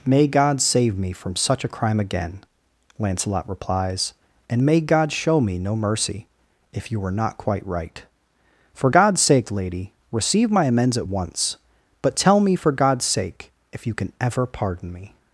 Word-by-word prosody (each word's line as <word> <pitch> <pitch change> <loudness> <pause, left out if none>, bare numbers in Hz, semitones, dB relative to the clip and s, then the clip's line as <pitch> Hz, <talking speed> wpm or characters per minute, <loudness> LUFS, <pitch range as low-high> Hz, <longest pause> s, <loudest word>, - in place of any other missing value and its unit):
"May 135 +3 +5
God 140 -1 +2
save 120 -6 +3
me 95 -1 -5
from 95 0 -10
such 130 +9 +1
a - - -2
crime 110 -2 -2
again," 95 -2 -6 0.5
Lancelot 95 -1 -3
replies, 95 -1 -3 0.4
"and 120 +3 +1
may 160 +3 +4
God 155 -1 +2
show 160 +1 +2
me 100 -9 -1
no 100 +4 -4
mercy, 105 -1 -2 0.5
if - - -10
you 110 - -3
were 95 -1 -5
not 110 +3 -3
quite 100 -2 -4
right! 85 -2 -8 0.7
For 135 - +1
God's 180 +5 +6
sake, 135 -8 +5
lady, 95 +1 -7 0.2
receive 200 - +2
my 190 -5 +4
amends 125 0 +2
at 110 - -4
once, 95 -4 -2 0.5
but - - +1
tell 200 +2 +5
me, 195 -3 +3
for 165 -3 +1
God's 135 -2 +2
sake, - - -3 0.2
if - - -14
you 110 - -3
can 95 -3 -6
ever 125 0 -1
pardon 90 -6 -7
me." 95 +3 -17
110 Hz, 175 wpm, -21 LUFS, 95-140 Hz, 0.7 s, God's